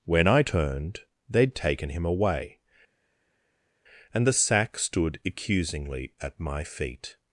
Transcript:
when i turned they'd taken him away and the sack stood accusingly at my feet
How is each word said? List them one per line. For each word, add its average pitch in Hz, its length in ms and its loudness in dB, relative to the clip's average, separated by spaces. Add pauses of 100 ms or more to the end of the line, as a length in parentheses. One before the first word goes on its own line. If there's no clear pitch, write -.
when 85 220 6
i 135 160 6
turned 76 600 -2 (280)
they'd 123 260 2
taken 76 340 -2
him 85 160 -4
away 90 540 -2 (1500)
and 117 140 2
the 131 60 4
sack - 460 0
stood 82 460 -2
accusingly 76 960 -4
at 71 200 -10
my 73 240 -6
feet - 520 -10 (160)